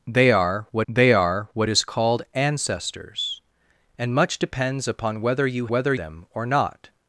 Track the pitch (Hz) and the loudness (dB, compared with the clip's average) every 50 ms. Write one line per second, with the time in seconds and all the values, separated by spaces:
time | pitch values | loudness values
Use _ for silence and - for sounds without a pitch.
0 | _ - 110 127 131 127 113 98 90 87 92 107 107 _ - 110 110 - 113 123 | _ 0 2 6 6 6 6 4 2 2 -2 -4 -8 _ -4 -4 -2 0 2 4
1 | 127 127 117 98 90 87 90 101 104 - _ 110 110 110 107 - - - - 120 | 6 6 6 6 4 2 0 -2 -6 -6 _ 0 0 2 2 0 -2 -2 -2 0
2 | 113 113 117 117 - _ _ 131 139 147 147 143 - - 98 87 - - - 92 | 0 2 0 0 -4 _ _ -2 -2 -2 -2 -2 -4 -4 -4 -6 -6 -10 -12 -12
3 | 85 - - - - - - - _ _ _ _ _ _ _ _ _ _ _ - | -16 -12 -8 -6 -6 -6 -6 -10 _ _ _ _ _ _ _ _ _ _ _ -6
4 | 120 123 123 139 170 180 - - - - - 131 131 131 135 135 127 120 110 - | -4 0 2 0 0 0 0 -4 -4 -4 -2 -4 -4 -4 -4 -4 -4 -6 -6 -4
5 | - 110 107 110 107 120 131 131 139 131 123 123 120 107 117 123 131 143 139 113 | -4 -4 -4 -2 -2 -2 0 0 -2 -2 -2 -4 -4 -2 -2 0 0 0 -2 -2
6 | 82 78 80 82 85 _ _ 110 117 120 135 143 110 85 - _ - - _ _ | -4 -10 -14 -16 -20 _ _ -8 -4 0 0 0 0 -2 -6 _ -20 -20 _ _
7 | _ | _